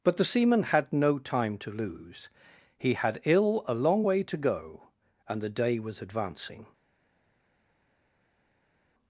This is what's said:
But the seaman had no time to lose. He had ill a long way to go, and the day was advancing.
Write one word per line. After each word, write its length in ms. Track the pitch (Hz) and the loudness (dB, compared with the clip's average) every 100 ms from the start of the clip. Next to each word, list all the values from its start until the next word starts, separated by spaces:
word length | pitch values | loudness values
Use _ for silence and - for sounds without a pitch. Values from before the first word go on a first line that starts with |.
But 140 | - 175 | 2 2
the 80 | |
seaman 380 | 185 240 240 233 | 2 4 4 4
had 280 | 143 151 143 | 4 2 2
no 280 | 147 147 143 | 2 2 2
time 400 | 135 131 110 101 | -2 -2 0 -4
to 120 | - | -8
lose. 560 | 104 170 82 85 - - _ - - _ | -6 -6 -8 -16 -18 -20 _ -20 -20 _
He 200 | _ 127 | _ -2
had 260 | 120 113 110 151 | 2 0 0 2
ill 380 | 180 208 113 - | 4 4 0 -2
a 60 | |
long 340 | 117 147 208 | 0 2 2
way 220 | 208 190 | 2 0
to 120 | 190 165 | -2 -2
go, 520 | 139 90 69 - - _ _ _ - | -2 -2 -6 -18 -20 _ _ _ -8
and 140 | 110 | -6
the 80 | 107 | -4
day 300 | 107 120 117 | -2 0 0
was 220 | 110 104 | -4 -10
advancing. 680 | 98 107 98 - - - - _ _ _ _ _ _ _ _ _ _ _ _ _ _ _ _ _ _ _ _ _ _ _ | -6 -4 -4 -6 -12 -14 -20 _ _ _ _ _ _ _ _ _ _ _ _ _ _ _ _ _ _ _ _ _ _ _